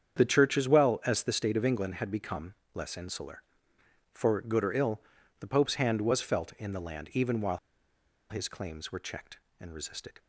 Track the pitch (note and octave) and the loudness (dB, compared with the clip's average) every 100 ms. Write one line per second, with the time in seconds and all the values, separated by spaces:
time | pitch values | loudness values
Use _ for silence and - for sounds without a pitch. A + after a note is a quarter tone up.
0 | _ - B2 - C#3 C#3+ C3 D3+ C#3 A2+ | _ 2 4 6 6 4 6 6 6 2
1 | - A2 - - A2+ G#2+ B2 A#2 F#2+ F#2 | 0 0 -2 -2 0 2 2 0 -2 -4
2 | G2+ G#2 - D#2+ E2+ - _ - D#2 - | -4 -4 -4 -8 -8 -16 _ -8 -8 -8
3 | F2+ - C#2+ D2+ _ _ _ _ _ _ | -10 -10 -10 -12 _ _ _ _ _ _
4 | _ - A#2 G#2 A#2 A2 G2 A#2 C3 G#2+ | _ 0 2 2 2 0 2 0 0 -2
5 | _ _ _ _ G#2 C#3 C#3 - B2+ A2 | _ _ _ _ 0 2 2 2 2 2
6 | G#2+ B2+ - G2 E2 - G#2 G2 E2+ D#2 | 2 0 0 -2 -2 -10 -8 -6 -8 -10
7 | D2+ B2+ B2 A#2 G2+ F2+ _ _ _ _ | -6 -2 0 0 0 -4 _ _ _ _
8 | _ _ _ - - - F#2 D#2+ - F#2 | _ _ _ -8 -8 -8 -10 -10 -10 -10
9 | - - - - _ _ F2 D#2+ - - | -8 -12 -14 -20 _ _ -14 -12 -12 -12
10 | - - | -16 -20